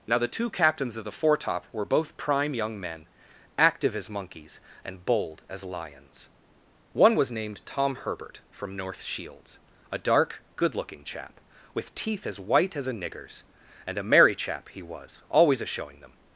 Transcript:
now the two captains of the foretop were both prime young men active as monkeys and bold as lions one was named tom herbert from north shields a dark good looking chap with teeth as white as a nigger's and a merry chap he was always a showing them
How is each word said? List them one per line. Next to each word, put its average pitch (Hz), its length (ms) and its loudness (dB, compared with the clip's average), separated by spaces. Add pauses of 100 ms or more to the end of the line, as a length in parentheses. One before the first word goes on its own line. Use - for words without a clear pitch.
now 117 100 4
the 120 100 2
two 226 220 -4
captains 147 480 0
of 104 80 -8
the 104 60 -6
foretop 147 600 0
were 107 140 -2
both 147 320 0
prime 143 360 0
young 110 260 -2
men 82 280 -8 (500)
active 143 380 4
as 104 140 -6
monkeys 90 500 -8 (240)
and 92 220 -12
bold 92 420 0
as 95 160 -8
lions 80 680 -10 (640)
one 220 220 6
was 135 160 2
named 107 340 -8
tom 139 300 -2
herbert - 540 -8
from 98 260 -8
north 95 260 -8
shields - 580 -12 (320)
a 101 80 -4
dark 123 440 2 (120)
good 151 200 0
looking 78 280 -6
chap - 360 -12 (340)
with - 220 -8
teeth 220 300 -4
as 101 140 -4
white 127 360 2
as 135 120 -4
a 131 40 -2
nigger's 85 520 -10 (420)
and 95 120 -6
a 98 60 -4
merry 120 320 6
chap 80 340 -6
he 98 120 -12
was 80 480 -12
always 143 320 6
a 107 40 -4
showing 71 360 -8
them 64 140 -20 (200)